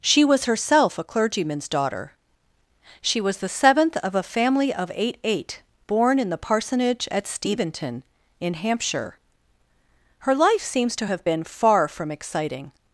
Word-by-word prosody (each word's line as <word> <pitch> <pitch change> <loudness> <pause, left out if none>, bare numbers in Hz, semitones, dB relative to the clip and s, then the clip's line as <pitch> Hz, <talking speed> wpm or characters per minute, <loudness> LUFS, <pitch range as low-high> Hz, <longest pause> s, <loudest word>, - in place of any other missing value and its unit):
She 295 0 +6
was 275 -2 +4
herself 255 +5 +3
a 165 - -5
clergyman's 180 -9 -2
daughter. 140 -2 -3 0.9
She 230 - +1
was 195 -1 -1
the 190 -1 -6
seventh 310 - +5
of 190 -5 -4
a 190 - +1
family 260 +5 +1
of 180 0 -5
eight 225 +3 -2
eight, 215 -2 -3 0.3
born 240 +6 +3
in 245 -8 -1
the 165 - -4
parsonage 245 +2 0
at 200 0 -2
Steventon, 160 -11 -4 0.4
in 175 0 -3
Hampshire. 230 +8 -3 1.0
Her 270 - +2
life 380 +8 +4
seems 240 -2 -1
to 220 - -3
have 185 -2 -5
been 165 -2 -1
far 210 -4 +3
from 155 +1 -8
exciting. 150 -2 -7
215 Hz, 155 wpm, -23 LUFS, 170-250 Hz, 1.0 s, She